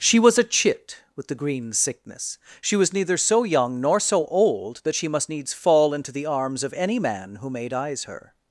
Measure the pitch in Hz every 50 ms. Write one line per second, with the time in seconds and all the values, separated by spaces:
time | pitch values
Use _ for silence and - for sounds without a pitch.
0 | - - - 226 220 233 220 240 233 - - - - 202 - - _ - - -
1 | _ _ _ - - - 143 117 143 147 139 127 117 113 107 - - 139 120 _
2 | _ - 95 - - - - _ _ - - - - - 208 202 190 - 190 196
3 | 190 165 180 160 - - 214 233 247 202 160 139 123 123 127 123 127 147 180 208
4 | - - 208 180 156 - 160 185 220 196 120 95 92 107 123 - _ 156 156 -
5 | 170 160 151 147 - - 156 147 139 - - - - 180 160 151 151 151 147 147
6 | 139 - 123 139 147 156 147 131 135 135 135 123 135 135 - - 180 190 233 247
7 | 180 123 104 95 95 95 101 101 131 135 131 120 117 123 127 127 139 151 139 123
8 | - - 92 - - _ _ _ _ _